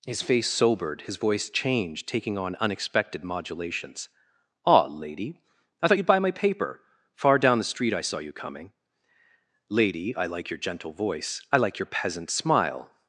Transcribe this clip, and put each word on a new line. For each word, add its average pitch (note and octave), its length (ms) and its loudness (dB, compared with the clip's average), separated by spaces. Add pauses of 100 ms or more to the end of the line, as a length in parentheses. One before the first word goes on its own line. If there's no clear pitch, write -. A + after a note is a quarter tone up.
His A#2 180 -6
face B2 260 2
sobered, F2+ 520 2
his - 160 -10
voice G#2 320 0
changed, G#2 600 -2
taking G#2+ 300 -4
on F#2 240 -4
unexpected G#2 600 -2
modulations. E2+ 840 -6 (580)
"Aw B2 200 8
lady! D2+ 560 -8 (400)
I E3+ 80 2
thought F#3+ 100 6
you'd F#3+ 100 0
buy F#3+ 140 6
my F#3 140 0
paper! F#3 480 -2 (340)
Far C#3 240 4
down B2+ 200 6
the G#2 120 -2
street A#2 220 0
I F2 80 -2
saw - 180 -6
you D2+ 140 -10
coming. D2+ 400 -12 (960)
Lady, G2+ 480 2
I F2+ 100 0
like F2 240 -6
your E2+ 60 -6
gentle E2+ 340 -6
voice. E2+ 520 -6 (100)
I C#3 60 4
like G#2+ 200 0
your F#2+ 80 -4
peasant E2+ 420 -6
smile! E2 600 0 (180)